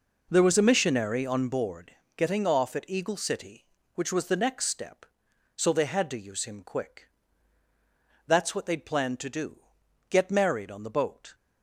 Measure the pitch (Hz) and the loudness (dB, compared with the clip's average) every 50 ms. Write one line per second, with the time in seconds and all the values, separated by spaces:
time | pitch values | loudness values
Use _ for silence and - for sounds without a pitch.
0 | _ _ _ _ _ _ 165 180 180 185 175 208 208 226 254 - - 180 135 123 | _ _ _ _ _ _ 4 4 6 6 4 6 6 6 4 4 4 2 2 2
1 | 110 104 113 127 131 131 127 131 131 123 127 131 117 98 87 85 87 - - _ | 0 0 -2 -4 -2 -2 0 0 0 0 0 -2 -2 -2 -6 -10 -16 -20 -20 _
2 | _ _ _ - 165 156 190 214 208 185 151 131 127 - - 147 - - 190 190 | _ _ _ -4 -2 -2 0 0 2 2 2 2 2 0 -4 -8 -6 -4 -6 -4
3 | 180 220 208 - - - 135 - - 98 107 - _ _ _ _ _ _ _ - | -4 -6 -8 -6 -4 -4 -4 -4 -6 -18 -20 -20 _ _ _ _ _ _ _ -6
4 | 170 - 185 180 165 - 185 175 220 262 262 - - - - - - - - _ | -4 0 0 -2 0 0 0 0 0 -2 -2 -4 -4 -4 -4 -6 -10 -14 -14 _
5 | - _ _ _ _ _ _ _ _ _ _ - - 175 156 156 151 123 139 196 | -20 _ _ _ _ _ _ _ _ _ _ -2 0 2 2 2 0 0 0 -4
6 | 185 139 127 113 98 101 98 - - 117 107 101 92 - - 135 - - _ - | -4 -4 -6 -12 -12 -10 -8 -8 -8 -8 -10 -16 -16 -6 -6 -6 -6 -6 _ -20
7 | - _ _ _ _ _ _ _ _ _ _ _ _ _ _ _ _ _ _ _ | -20 _ _ _ _ _ _ _ _ _ _ _ _ _ _ _ _ _ _ _
8 | _ _ _ _ _ - 160 175 175 - - 202 - - 170 151 - - 156 147 | _ _ _ _ _ 2 2 2 2 0 -6 -6 -4 -4 -6 -6 -4 -2 -2 0
9 | 135 127 127 123 - 135 120 156 147 92 73 _ _ _ _ _ _ _ _ _ | 0 0 -4 -6 -8 -8 -6 -6 -8 -8 -10 _ _ _ _ _ _ _ _ _
10 | _ _ - 185 180 - 196 202 196 180 139 110 98 92 101 101 107 113 110 151 | _ _ 2 2 2 4 2 2 2 2 0 -2 -6 -10 -12 -12 -12 -2 0 0
11 | 131 - - _ - - - _ _ _ _ _ | 0 0 -2 _ -20 -20 -20 _ _ _ _ _